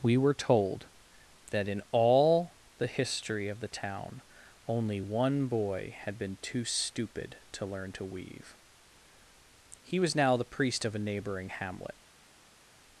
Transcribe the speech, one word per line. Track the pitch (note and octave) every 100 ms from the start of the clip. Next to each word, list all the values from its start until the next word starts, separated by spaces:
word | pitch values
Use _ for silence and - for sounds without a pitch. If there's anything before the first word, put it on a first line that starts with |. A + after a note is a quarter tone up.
We | A#2+ B2
were | C#3
told | C#3 - A#2+ G2 - - - - - - - -
that | G#2 G2
in | G2+ -
all | A#2+ A#2 C3 D3+ E3+ F3 - - -
the | -
history | - B2+ - - G#2+ G2+
of | G#2
the | G#2+
town | - G2+ G2 - C3 - - - - -
only | A#2 A2 G2+
one | G2 G#2+ C3 C#3 C3
boy | A#2 G2+ F#2+ - - -
had | G#2
been | G2+ F#2+
too | - B2
stupid | A#2 - - - A2 - D#2+ - -
to | - G2+
learn | G2 F#2+
to | -
weave. | F#2+ F#2 - - - - - - - - - - - - - - - -
He | - F3+
was | E3+
now | D3+ C3+ B2
the |
priest | B2 - C3+ -
of | A2+
a | G#2
neighboring | G#2 G2+ G2+ F#2+ F#2+
hamlet. | - F#2+ F#2+ - - - _ - - - - - - - -